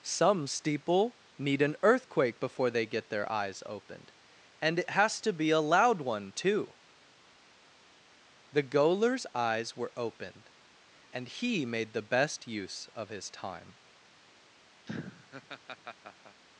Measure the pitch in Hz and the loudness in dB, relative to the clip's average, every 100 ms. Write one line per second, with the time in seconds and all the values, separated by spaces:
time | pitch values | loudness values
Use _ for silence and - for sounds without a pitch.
0 | - - 170 202 139 - 156 147 - 180 | -6 2 4 4 -2 -4 -2 -2 2 2
1 | 233 - - - 139 139 143 - 208 247 | 2 -4 -20 -6 -2 2 2 4 4 4
2 | - - 127 - 131 - 127 117 113 113 | 2 2 2 0 -6 0 0 2 -2 -4
3 | - 107 101 110 101 95 - 104 - 92 | -4 -4 -2 -4 -4 -8 -12 -12 -12 -18
4 | - - - - - - 156 170 165 156 | -18 -20 -20 -20 -20 -2 0 0 0 2
5 | 214 - 220 170 156 156 151 175 240 202 | 2 2 -4 0 2 2 6 6 6 2
6 | 127 107 98 - 185 208 - - - - | -2 -4 -6 -4 0 0 -4 -12 -20 -20
7 | - - - - - - - - - - | -20 -20 -20 -20 -20 -20 -20 -20 -20 -20
8 | - - - - - 143 135 143 151 196 | -20 -20 -20 -20 -2 -2 2 4 4 4
9 | 233 254 - 123 117 113 117 - 120 - | 2 0 -4 -2 0 -2 -4 -8 -8 -6
10 | 117 - 95 92 - - - - - - | -8 -8 -14 -14 -20 -20 -20 -20 -20 -20
11 | - 127 123 - 247 214 123 113 110 113 | -14 -12 -10 -6 -2 -2 -2 -2 -2 -4
12 | 104 127 151 - - 107 95 - - 117 | 0 2 2 -2 -8 -8 -8 -12 -14 -12
13 | 104 104 - - 101 90 95 95 - - | -10 -10 -12 -12 -12 -12 -16 -20 -20 -20
14 | - - - - - - - - - - | -20 -20 -20 -20 -20 -20 -20 -20 -10 -10
15 | - - - 135 - 131 - 123 120 110 | -10 -16 -20 -20 -18 -18 -16 -16 -16 -16
16 | 107 - 107 98 - | -20 -20 -20 -20 -20